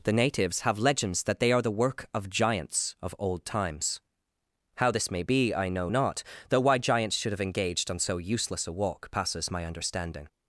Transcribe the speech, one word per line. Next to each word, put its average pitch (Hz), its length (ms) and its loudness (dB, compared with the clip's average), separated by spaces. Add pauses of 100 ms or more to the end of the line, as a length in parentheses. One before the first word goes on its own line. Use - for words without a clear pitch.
The 107 100 2
natives 113 480 2
have 107 180 0
legends 117 440 2
that 104 160 0
they 120 120 4
are 123 100 4
the 117 80 0
work 110 440 0
of 98 160 -4
giants 107 720 0
of 92 180 -6
old 92 260 -2
times. 87 540 -2 (760)
How 123 160 4
this 107 220 -2
may 87 120 -2
be 123 320 2
I 92 160 0
know 90 200 -2
not, 117 360 0 (260)
though 131 120 4
why 135 180 4
giants 117 360 2
should - 160 -2
have 101 100 -4
engaged 92 480 0
on 90 100 -4
so 92 180 -2
useless 92 500 -2
a 82 60 -8
walk 92 380 -4
passes 90 400 -4
my 87 140 -4
understanding. 82 600 -6 (220)